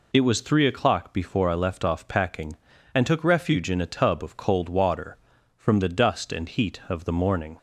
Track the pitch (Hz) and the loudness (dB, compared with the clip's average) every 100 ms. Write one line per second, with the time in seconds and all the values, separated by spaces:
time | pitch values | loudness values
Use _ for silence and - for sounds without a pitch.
0 | _ 135 127 107 - 151 139 - 139 92 | _ 2 4 0 0 2 2 2 2 2
1 | - 98 87 98 90 85 92 - 90 80 | -2 -6 -2 0 0 0 -2 -2 -2 -2
2 | - 104 90 - 78 78 _ - _ 131 | -2 -2 -2 -6 -12 -14 _ -20 _ -2
3 | 123 160 160 175 - 117 87 90 87 - | 0 0 2 0 2 -2 0 -2 -2 0
4 | 120 80 80 - - 95 87 90 95 80 | 0 0 -6 -6 -2 0 0 0 0 -2
5 | 78 - _ _ _ _ - 107 92 87 | -8 -18 _ _ _ _ 0 2 2 2
6 | 117 - - 82 85 - 95 - - 87 | 2 0 -8 -8 -6 -2 -2 -4 -8 -6
7 | - 85 92 92 78 80 | -2 0 0 0 -4 -14